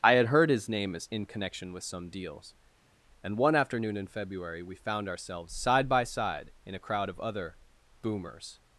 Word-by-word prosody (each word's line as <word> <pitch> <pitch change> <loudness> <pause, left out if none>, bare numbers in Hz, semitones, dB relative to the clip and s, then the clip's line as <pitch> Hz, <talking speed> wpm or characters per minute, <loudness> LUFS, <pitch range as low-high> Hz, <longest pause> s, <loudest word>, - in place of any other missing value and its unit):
I - - +11
had 125 -1 +8
heard 150 +5 +8
his 115 -7 +3
name 100 -5 -1
in 110 -2 -3
connection 95 -3 -7
with 90 - -11
some 90 -1 -7
deals, 95 +1 -11 0.7
and 105 +4 -5
one 150 +4 +6
afternoon 115 -7 +2
in 100 -1 -5
February 90 -4 -7
we 90 +1 -12
found 105 -1 -3
ourselves 85 -1 -8
side 130 +2 +5
by 130 -2 +5
side - - -3
in 95 - -12
a 95 - -7
crowd 100 -2 -1
of 95 - -8
other - - -5 0.5
"boomers." 100 - -6
100 Hz, 185 wpm, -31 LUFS, 90-115 Hz, 0.7 s, I